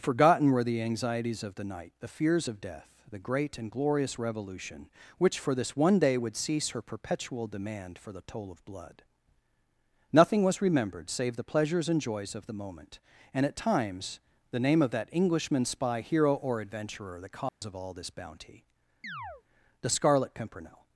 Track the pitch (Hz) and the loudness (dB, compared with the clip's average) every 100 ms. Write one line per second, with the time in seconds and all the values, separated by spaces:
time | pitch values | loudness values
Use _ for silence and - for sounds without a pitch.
0 | - 120 151 165 143 127 120 117 113 113 | -2 6 8 8 6 4 2 0 -2 -2
1 | 123 117 117 110 104 92 101 90 85 _ | -2 -2 -2 -4 -8 -8 -8 -8 -12 _
2 | 117 - 156 170 131 104 95 76 - _ | -14 -2 2 2 0 -6 -10 -12 -16 _
3 | - 104 95 131 147 - 110 117 147 147 | -16 -12 -4 -2 -2 -6 -8 -2 0 2
4 | 135 - 117 110 98 92 - 71 - _ | 0 -2 -4 -4 -8 -10 -12 -14 -18 _
5 | - _ 185 - - 127 113 135 165 202 | -20 _ 2 2 -2 0 -2 2 6 6
6 | 147 127 117 - - 151 - 120 - 110 | 6 4 0 -4 -2 -2 -2 -6 -8 -12
7 | - 175 - 123 113 104 101 107 92 90 | -6 -6 -4 -6 -6 -6 -8 -8 -10 -14
8 | - 95 - 117 98 87 - 95 85 - | -14 -14 -12 -12 -10 -14 -14 -14 -16 -20
9 | _ _ _ _ _ _ _ _ _ _ | _ _ _ _ _ _ _ _ _ _
10 | _ 143 170 214 185 - 190 151 104 85 | _ 6 6 6 2 2 2 2 0 -6
11 | 78 - 123 120 - 151 151 175 151 165 | -8 -4 -4 -4 -2 0 2 0 0 0
12 | 127 107 101 110 - 104 101 82 76 - | 0 -4 -6 -10 -10 -10 -10 -12 -18 -20
13 | _ _ - 135 139 - 226 185 107 92 | _ _ -6 0 0 0 2 2 2 -4
14 | - - _ _ _ 123 131 160 131 117 | -10 -12 _ _ _ 0 4 6 4 0
15 | 107 165 185 165 - 143 120 - 127 117 | -2 2 2 2 2 0 0 0 -2 -2
16 | 107 160 147 139 135 117 101 107 107 - | 0 4 4 4 -2 -4 -4 -8 -8 -10
17 | 101 87 95 - 131 _ 107 92 92 92 | -12 -12 -14 -8 -8 _ -12 -10 -10 -10
18 | 82 - 85 78 - - _ _ _ _ | -12 -12 -14 -16 -20 -20 _ _ _ _
19 | - 1077 855 554 _ _ _ _ 123 - | -12 -10 -12 -16 _ _ _ _ -4 2
20 | 151 139 123 - 110 90 80 - _ | 4 4 2 -6 -10 -10 -16 -20 _